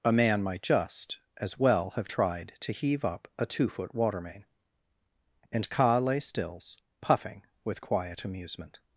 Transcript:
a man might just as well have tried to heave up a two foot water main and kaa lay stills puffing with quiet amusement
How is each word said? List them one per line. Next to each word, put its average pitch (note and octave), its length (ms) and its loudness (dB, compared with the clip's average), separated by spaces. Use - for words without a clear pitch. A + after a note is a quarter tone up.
a A#2+ 80 4
man A2+ 300 4
might F#2+ 220 -4
just - 560 0
as - 220 -6
well G2+ 320 4
have - 180 -4
tried F2 540 -2
to - 100 -6
heave C#3+ 320 -2
up F2+ 240 -4
a - 80 0
two - 220 0
foot - 260 -6
water A2 280 0
main F2 240 -14
and A2 180 0
kaa A#2+ 300 4
lay C3 220 0
stills - 560 -6
puffing - 420 2
with G#2+ 180 -4
quiet F2+ 420 -4
amusement F2 560 -10